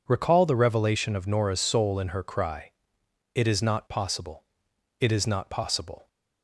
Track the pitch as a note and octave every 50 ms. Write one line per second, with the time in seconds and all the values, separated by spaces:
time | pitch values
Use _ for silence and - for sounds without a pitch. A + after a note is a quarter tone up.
0 | _ - B2 - - - E3 F3+ F#3 D#3 C3+ A#2 A#2+ A#2+ A2 A2+ G#2+ G#2+ A2 -
1 | - A#2 G#2 G2 F#2 G2+ G#2 G#2+ G#2 G2 F#2+ - - - - A#2 G#2+ G2+ G2 F#2+
2 | F#2+ F#2 F2 F#2+ F2 - - - F#2 E2 D#2 D2+ - - _ _ _ _ _ _
3 | _ _ _ _ _ _ _ B2 A#2 A2+ G#2+ F#2 A2+ A2 G#2+ - _ _ - A2+
4 | G2+ F2+ - - F2+ F2 D#2 - _ _ _ _ _ _ _ _ _ _ _ _
5 | B2+ A2+ A2 G#2+ - A2+ G#2 F#2+ - _ - - A2 - - - D#2+ - - -
6 | - _ _ _ _ _ _ _